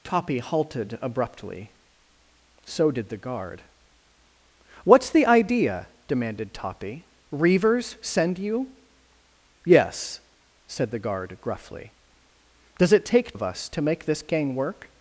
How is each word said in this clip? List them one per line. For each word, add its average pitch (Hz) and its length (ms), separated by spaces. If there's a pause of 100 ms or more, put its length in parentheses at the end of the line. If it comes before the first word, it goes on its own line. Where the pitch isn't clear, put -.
Toppy 170 360
halted 123 600
abruptly. 110 680 (920)
So 156 260
did 117 180
the 110 80
guard. 98 460 (1200)
"What's 262 260
the 311 160
idea?" 220 640 (200)
demanded 110 460
Toppy. 101 520 (260)
"Reivers 190 720
send 180 380
you?" 226 320 (920)
"Yes," - 560 (460)
said 120 240
the 117 80
guard 95 420
gruffly. - 520 (840)
"Does 180 160
it - 120
take 240 300
of 98 100
us - 280
to 160 120
make 156 240
this 151 160
gang 143 340
work?" 139 340 (100)